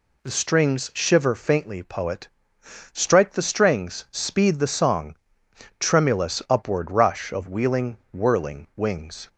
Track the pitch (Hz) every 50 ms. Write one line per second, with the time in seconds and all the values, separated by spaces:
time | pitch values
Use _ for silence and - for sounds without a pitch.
0 | _ _ _ _ _ 135 - - - - 160 160 156 139 135 131 - - _ -
1 | - - 175 165 139 131 113 - - - 151 151 - 107 104 90 87 _ - -
2 | 90 85 87 - - _ _ _ _ _ _ _ _ - - - - - _ -
3 | - - 165 180 202 202 - - 175 - - - 214 190 143 101 90 90 - -
4 | - _ - - - - - 190 202 196 165 139 143 135 - - 165 135 104 85
5 | 76 73 76 _ _ _ _ _ _ _ _ _ - - _ _ - - - 160
6 | 156 143 113 92 87 90 - - - - 131 117 - - 101 90 85 82 92 110
7 | 117 98 - - - - - 98 95 95 92 107 120 127 127 127 123 120 113 _
8 | _ _ - 92 101 123 120 95 78 73 73 71 82 _ _ - 104 107 98 80
9 | 78 80 - - - _ _